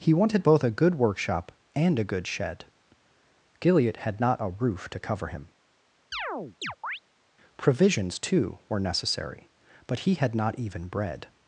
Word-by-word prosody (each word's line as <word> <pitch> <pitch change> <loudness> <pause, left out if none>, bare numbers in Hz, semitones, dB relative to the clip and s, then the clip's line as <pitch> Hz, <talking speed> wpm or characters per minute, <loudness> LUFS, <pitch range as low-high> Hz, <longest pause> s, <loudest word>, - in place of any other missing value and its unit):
He 160 -1 +5
wanted 210 +1 +3
both 155 -1 +7
a 125 - +3
good 165 +11 +4
workshop 115 -9 0 0.2
and 160 -1 +3
a 110 - +1
good 95 -2 -4
shed; - - -5 1.0
Gilliatt 155 -10 +4
had 110 0 -5
not 125 +1 +3
a 110 - -3
roof 95 0 -3
to - - -8
cover - - -4
him. - - -12 2.1
Provisions, 145 - +3
too, - - 0
were 110 - -1
necessary, 95 -3 -2 0.4
but 125 -1 -3
he 190 - +3
had 130 -10 0
not 110 +2 -1
even 100 -7 -7
bread. 100 +3 -6
120 Hz, 145 wpm, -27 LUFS, 105-160 Hz, 2.1 s, both